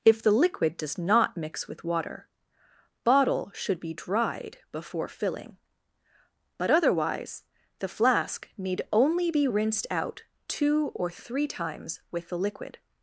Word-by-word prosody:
If 225 0 +7
the 215 - +6
liquid 210 - +3
does 150 -1 -4
not 200 +4 +4
mix 155 -2 -5
with - - -11
water, 170 -1 -3 0.8
bottle 260 -4 +4
should 190 -4 -2
be 165 -2 -6
dried 220 - -2
before - - -5
filling, - - -5 1.0
but - - 0
otherwise 330 +2 +2 0.4
the - - -3
flask 475 0 +2
need 190 -2 -2
only 330 +10 +4
be 295 -4 +3
rinsed 215 -3 +1
out - - -3 0.2
two 295 0 +1
or 175 -1 -2
three 260 +11 -3
times 165 - -6
with 170 0 -6
the 175 - -4
liquid. 200 +3 -4
210 Hz, 140 wpm, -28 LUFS, 175-280 Hz, 1.0 s, If